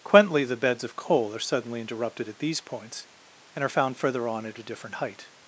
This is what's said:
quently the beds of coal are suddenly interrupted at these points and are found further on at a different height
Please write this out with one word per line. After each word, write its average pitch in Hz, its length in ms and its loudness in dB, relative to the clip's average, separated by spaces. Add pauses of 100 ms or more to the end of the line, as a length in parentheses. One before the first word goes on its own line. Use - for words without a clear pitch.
quently 170 420 8
the 123 100 -2
beds 123 260 0
of 117 120 -8
coal 117 380 0
are 110 60 -8
suddenly 117 420 -2
interrupted 113 480 -6
at 107 100 -14
these 156 220 -4
points 113 460 -14 (480)
and 147 80 -4
are 135 60 0
found 135 280 2
further 127 300 0
on 110 180 -4
at 110 140 -10
a 117 40 -16
different 110 320 -12
height - 340 -8 (200)